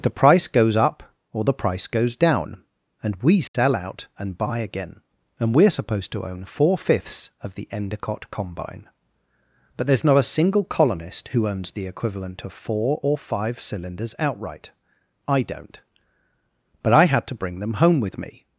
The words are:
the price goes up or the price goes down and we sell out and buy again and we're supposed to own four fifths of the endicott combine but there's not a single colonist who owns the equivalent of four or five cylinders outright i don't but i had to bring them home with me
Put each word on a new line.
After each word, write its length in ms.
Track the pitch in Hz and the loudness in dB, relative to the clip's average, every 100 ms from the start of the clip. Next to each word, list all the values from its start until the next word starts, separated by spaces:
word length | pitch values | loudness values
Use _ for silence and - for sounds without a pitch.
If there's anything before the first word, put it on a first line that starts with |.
the 80 | 110 | -2
price 380 | - 139 180 - | 4 6 6 4
goes 280 | 123 113 | 2 4
up 280 | 107 135 - - _ _ | 4 0 -2 -20 _ _
or 120 | 113 | -2
the 100 | 107 | -2
price 320 | - 98 92 | 0 -2 -2
goes 300 | - 110 120 | -4 0 0
down 480 | 117 170 120 78 - _ _ _ _ | 2 2 2 -2 -10 _ _ _ _
and 120 | 107 92 | -6 0
we 220 | 127 196 | 2 4
sell 360 | - 123 131 | 2 0 0
out 320 | 107 92 - - - | 0 -4 -10 -16 -10
and 200 | 98 90 | -8 -4
buy 220 | 110 117 | -4 -2
again 420 | 107 98 85 85 _ _ _ _ | -4 -6 -10 -14 _ _ _ _
and 140 | 113 | 2
we're 160 | 123 196 | 6 6
supposed 420 | - - 104 - | 4 -2 -4 -2
to 120 | 104 | -6
own 200 | 92 92 | -6 -8
four 300 | 92 - 151 | -12 0 2
fifths 540 | 190 - 113 - - - _ | 2 0 0 0 -6 -6 _
of 120 | 101 | -12
the 140 | 98 - | -10 -8
endicott 640 | 104 101 101 - 107 - | -6 -4 -4 -6 -8 -8
combine 580 | - 92 85 - 95 - _ _ _ _ _ _ _ _ - | -8 -6 -6 -10 -12 -20 _ _ _ _ _ _ _ _ -6
but 80 | |
there's 180 | 127 135 | 2 2
not 140 | 156 139 | 6 4
a 60 | |
single 400 | 127 - 180 202 | 4 2 2 2
colonist 640 | 190 - 143 90 87 - - | -2 2 2 2 -6 -10 -2
who 180 | 123 107 | 0 0
owns 240 | 98 95 | -2 -6
the 160 | - 95 | -6 -8
equivalent 560 | - 113 98 92 92 | -4 -4 -4 -8 -10
of 100 | 98 | -12
four 460 | - - 107 117 147 | -12 -4 -2 0 0
or 160 | 143 147 | -2 -2
five 420 | - 104 110 120 | -4 -4 -2 -4
cylinders 540 | - 95 90 90 113 - | -6 -6 -8 -6 -8 -4
outright 520 | 147 107 101 76 - _ _ _ _ _ - | -4 -4 -10 -10 -18 _ _ _ _ _ -2
i 140 | 139 | 0
don't 380 | 120 78 76 - _ _ _ _ _ _ _ _ _ _ | 0 -8 -12 -20 _ _ _ _ _ _ _ _ _ _
but 120 | 113 | 4
i 100 | 123 | 6
had 220 | 170 135 - | 6 2 -2
to 60 | |
bring 260 | 123 90 90 | -8 -8 -6
them 140 | 104 | -6
home 260 | 104 170 160 | 2 4 4
with 180 | 101 - | 0 -6
me 280 | 87 - _ | -10 -14 _